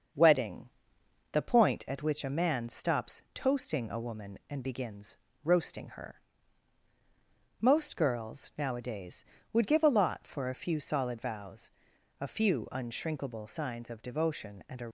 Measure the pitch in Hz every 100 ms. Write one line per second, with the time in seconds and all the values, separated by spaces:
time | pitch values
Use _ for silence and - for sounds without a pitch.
0 | _ 139 160 143 107 87 123 _ _ _
1 | _ _ _ - - 240 170 117 - 135
2 | 151 147 135 147 175 131 117 - - 143
3 | - - _ - 262 285 - 143 113 117
4 | 117 110 101 101 _ 143 127 123 120 101
5 | 104 - _ _ 147 175 - - - -
6 | - - _ _ _ _ _ _ _ _
7 | _ _ _ _ _ _ 233 311 - -
8 | 147 120 110 135 - - 139 123 120 107
9 | 90 - - - _ 226 214 302 302 226
10 | 160 - - - 127 127 - 156 - 147
11 | 123 117 123 107 98 101 - _ _ _
12 | _ _ 139 - 220 135 - 131 120 -
13 | 160 156 135 117 104 - 143 117 117 113
14 | 123 127 165 147 107 101 - 127 117